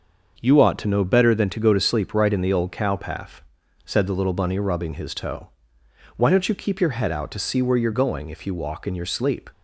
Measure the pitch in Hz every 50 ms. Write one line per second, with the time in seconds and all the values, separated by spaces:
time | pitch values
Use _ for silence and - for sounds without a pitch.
0 | _ _ _ _ _ _ _ - - 123 143 151 123 98 85 - - 107 101 101
1 | 98 95 120 120 120 117 113 104 104 98 - 110 110 110 104 98 - - - 113
2 | 95 - - 107 107 107 104 95 90 92 95 90 90 90 - - 110 101 98 92
3 | - - 78 82 - - - - - _ _ _ _ _ _ _ _ - - 107
4 | 92 92 95 90 95 95 87 92 92 87 92 98 101 98 90 85 87 80 71 80
5 | 78 69 - - - 73 67 - - - _ _ _ _ _ _ _ _ _ _
6 | - - _ - 120 135 180 190 185 - 202 - - 208 190 - 180 156 117 110
7 | 120 82 80 76 71 - - 101 - - - 127 127 123 127 123 117 113 101 120
8 | 135 131 92 - 73 78 76 - - 101 92 85 78 73 76 - - 98 90 87
9 | 87 - - - 120 143 113 - - - _ _